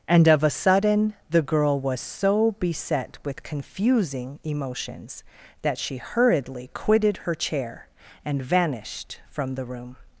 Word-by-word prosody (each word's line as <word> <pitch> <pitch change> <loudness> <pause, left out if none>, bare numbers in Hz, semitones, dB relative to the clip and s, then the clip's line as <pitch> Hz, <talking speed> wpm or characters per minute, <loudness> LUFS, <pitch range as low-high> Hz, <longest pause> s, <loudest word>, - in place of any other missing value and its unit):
And 170 -1 +7
of 155 -2 +7
a 155 - +6
sudden 210 +5 +3 0.2
the 170 +1 +5
girl 150 -1 +1
was 135 -2 -2
so 210 +2 +1
beset 160 -5 -3
with 140 -2 -7
confusing 150 - -1
emotions 145 -5 -6 0.4
that - - -1
she 135 - -4
hurriedly 135 - +1
quitted 215 -2 +2
her 170 - -3
chair 135 -7 -4 0.4
and 145 -2 -2
vanished 130 - -2
from 130 -2 -4
the 130 0 -5
room. 125 0 -10
150 Hz, 135 wpm, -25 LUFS, 130-185 Hz, 0.4 s, And